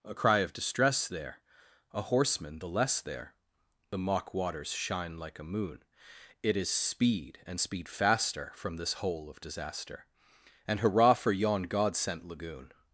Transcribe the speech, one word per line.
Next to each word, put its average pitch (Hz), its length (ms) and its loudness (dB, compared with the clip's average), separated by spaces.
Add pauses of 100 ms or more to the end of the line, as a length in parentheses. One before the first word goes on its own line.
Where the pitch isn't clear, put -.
A 107 120 -10
cry 107 240 6
of 92 140 0
distress - 540 0
there! 78 300 -8 (560)
a 104 100 -2
horseman 104 540 0
the 85 120 -8
less 101 320 0
there! 65 340 -8 (560)
The 98 80 -4
mock 95 340 0
waters 87 380 -4
shine 87 480 -6
like 80 180 -10
a - 60 -12
moon! 92 400 -6 (580)
It 107 160 2
is 92 140 -2
"Speed, 101 760 0
and 90 160 -6
speed 87 300 -4
faster 101 680 2
from 82 220 -6
this 85 160 -4 (100)
hole 80 260 -2
of - 120 -16
disaster! - 640 -8 (600)
And 104 140 0
hurrah 113 360 8
for 107 180 0
yon 98 300 2
God 101 340 0
sent 85 280 -4
lagoon!" 80 460 -10 (220)